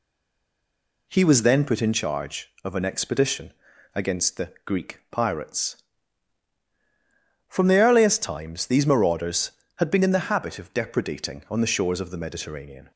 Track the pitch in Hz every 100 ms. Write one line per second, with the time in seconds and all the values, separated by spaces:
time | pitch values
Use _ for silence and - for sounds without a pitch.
0 | _ _ _ _ _ _ _ _ _ _
1 | _ - 180 127 113 135 143 113 110 110
2 | 80 73 73 - - _ 95 92 95 -
3 | - 123 135 - 78 _ _ _ _ 101
4 | 98 90 - - 90 _ - 95 - -
5 | _ - 113 80 - - - - _ _
6 | _ _ _ _ _ _ _ _ _ _
7 | _ _ _ _ _ - 185 190 226 240
8 | 214 - - 76 80 85 - 131 143 131
9 | 92 82 85 - - _ _ - 160 196
10 | 190 185 - 202 85 - 90 120 113 -
11 | 95 73 - 71 - 110 113 - 90 90
12 | 90 87 82 85 - 76 69 67 69